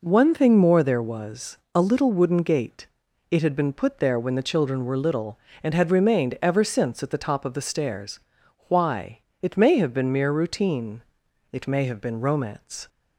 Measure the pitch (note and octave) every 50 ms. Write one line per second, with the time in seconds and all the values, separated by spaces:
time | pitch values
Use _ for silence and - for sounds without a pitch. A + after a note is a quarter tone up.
0 | - E3+ F#3 A3+ C4+ D#4+ E4 - C#4+ B3 A3+ G#3 F3+ E3+ F3 E3+ D3+ C3+ B2+ A#2+
1 | A#2 A2 A2+ A2 G#2+ G#2 A2 B2 - - - _ _ _ _ F3 F3+ G3 B3 C4
2 | C#4+ B3+ G#3 F3 F3 E3+ F3 F3 E3 F3 D#3+ C#3 A2+ - _ - - _ _ _
3 | _ _ _ _ _ _ E3 E3 D#3 D#3+ C#3 D3+ C#3+ C#3+ C#3 - - C#4 C4+ _
4 | D3 C3+ B2 A#2 A#2 C3 B2+ C3 C3 - - E3 D3 C3+ C3+ C3 B2 B2 C3+ C3
5 | C#3 E3 D#3 A#2 G#2+ G#2+ G#2 _ _ _ - - - D#3 D3+ F3 F3 D#3+ F#3 F#3
6 | F#3+ A3 A#3 F#3 C#3 B2 B2 - - F3 E3+ G#3 G#3+ - - C4 F#3 B2 A#2 -
7 | D3 - - - - - C#3+ C#3 - C3+ B2 D3 - - - D#3+ D3 C3 G#2 F#2+
8 | G2+ G#2 - - _ _ _ _ _ _ _ _ _ _ F3 F3 F3 D#3+ B2 G2+
9 | - - A2+ _ _ _ _ _ - F3+ - F#3+ G#3 C#4+ F4+ C#4 E3+ C3 A#2 C3
10 | C3 C3 C3 C#3 C#3 C#3+ D3 D#3 E3 F3 - - G#3 F#3+ D#3 B2 A2+ A2 G#2 A#2
11 | _ _ _ _ _ _ _ _ _ _ - C3 - - C3+ C#3 C#3 B2+ A#2+ G2+
12 | - A#2+ A2+ A2+ A#2+ C#3 D3+ D3 B2+ G#2 - - _ _ - - - _ _ _
13 | _ _ _